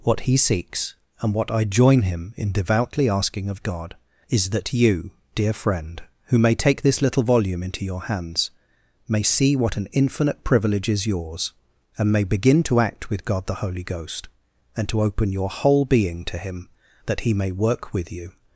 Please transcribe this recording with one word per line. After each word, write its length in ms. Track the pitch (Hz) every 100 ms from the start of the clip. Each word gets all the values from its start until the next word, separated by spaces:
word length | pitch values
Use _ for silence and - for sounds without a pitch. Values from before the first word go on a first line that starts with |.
What 180 | - 110
he 140 | -
seeks, 600 | 135 - 92 - - - - _ _
and 120 | 110
what 180 | 107 110
I 120 | 113
join 380 | 107 98 131 135
him 320 | 95 85 87
in 160 | - 107
devoutly 560 | 98 92 110 123 - 131
asking 420 | 98 - 104 98
of 120 | 98
God, 340 | 107 85 85 - _ _ _
is 200 | 117 95
that 240 | 98 -
you, 380 | 120 117 90 - _ _
dear 180 | - 107
friend, 480 | 107 113 90 80 85 - _
who 140 | _ 120
may 160 | 117
take 260 | 113 143 139
this 220 | 143 -
little 180 | 131 -
volume 400 | 117 120 98 90
into 240 | 90 -
your 180 | 95 90
hands, 460 | - 101 85 82 - _ _ _ _ _ -
may 140 | 107
see 340 | 101 - 139
what 220 | 139 117 -
an 100 | 95
infinite 520 | 139 135 - 147 -
privilege 460 | - 120 104 104 104
is 160 | 104
yours, 480 | 110 92 82 82 - _ _ _ _ -
and 120 | 107
may 120 | 107
begin 400 | 95 104 127 151
to 160 | 160 117
act 320 | 110 - -
with 140 | 101
God 200 | - 95
the 160 | 92 95
Holy 220 | 98 90
Ghost, 440 | 90 85 78 - - _ _ _ _
and 140 | - 104
to 120 | 110
open 300 | 107 - 104
your 200 | 95 95
whole 340 | - 143 143
being 400 | 135 127 95 85
to 120 | 87 87
Him, 300 | 98 90 90 _ _ _
that 140 | - 107
He 140 | 120
may 180 | 101 95
work 420 | 92 110 120 -
with 180 | 101 85
you. 200 | 90 87 _ _